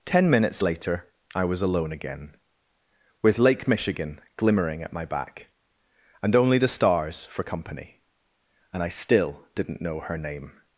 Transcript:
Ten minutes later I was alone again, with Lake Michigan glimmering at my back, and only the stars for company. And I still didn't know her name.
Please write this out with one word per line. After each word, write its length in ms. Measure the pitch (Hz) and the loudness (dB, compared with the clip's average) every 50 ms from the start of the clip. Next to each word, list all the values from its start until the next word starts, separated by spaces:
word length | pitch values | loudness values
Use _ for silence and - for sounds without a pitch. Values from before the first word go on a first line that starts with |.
| _ | _
Ten 240 | - - 180 185 165 | 2 2 4 4 6
minutes 340 | 143 117 110 - - - | 4 4 2 2 0 0
later 460 | 98 87 82 - - 90 87 85 - _ _ _ _ _ - | 0 0 0 -2 -4 -4 -4 -4 -6 _ _ _ _ _ -4
I 100 | 95 92 | -2 -2
was 160 | 90 90 90 | -2 -2 -2
alone 300 | 98 92 90 87 80 78 | -2 0 0 -2 -2 -4
again, 440 | 80 78 - 69 69 73 73 73 - _ _ _ _ _ _ _ _ _ _ _ _ _ _ _ _ _ | -8 -10 -10 -12 -12 -12 -14 -16 -18 _ _ _ _ _ _ _ _ _ _ _ _ _ _ _ _ _
with 180 | - 110 101 117 | 2 2 4 6
Lake 280 | 120 131 131 - - | 4 4 4 2 0
Michigan 540 | - 113 107 - 104 90 - 80 76 76 - _ _ _ | 0 0 0 0 -6 -4 -6 -8 -8 -10 -14 _ _ _
glimmering 440 | - 110 110 107 101 87 80 78 82 | 0 2 2 4 2 0 -2 -4 -6
at 120 | 82 - - | -10 -10 -8
my 120 | 82 82 | -10 -8
back, 440 | 73 76 71 64 - _ - - _ _ _ _ _ _ _ _ _ _ _ _ _ _ _ - | -6 -6 -6 -6 -8 _ -20 -20 _ _ _ _ _ _ _ _ _ _ _ _ _ _ _ -2
and 120 | 104 104 | 4 4
only 220 | 123 123 127 131 | 4 6 6 4
the 100 | 127 127 | 4 4
stars 580 | 120 - - 123 98 87 82 76 78 82 - - | 2 4 4 4 4 4 2 0 -4 -6 -6 -8
for 180 | - - - 90 | -8 -8 -8 -6
company. 580 | - 92 85 82 - 78 71 - - _ _ _ _ _ _ _ _ _ _ _ _ _ _ _ _ - | -6 -6 -8 -8 -10 -12 -14 -14 -18 _ _ _ _ _ _ _ _ _ _ _ _ _ _ _ _ -6
And 100 | 92 85 | -6 -4
I 60 | 85 | 0
still 560 | - - - - 123 101 87 71 71 - - _ _ | 2 0 4 4 4 4 4 2 -4 -12 -20 _ _
didn't 260 | - - - 82 - | -8 -6 -6 -8 -6
know 180 | 85 85 80 78 | -6 -6 -6 -6
her 180 | - - 85 | -8 -8 -8
name. 360 | 80 78 76 73 71 67 71 - _ _ _ _ | -8 -6 -8 -10 -10 -14 -16 -20 _ _ _ _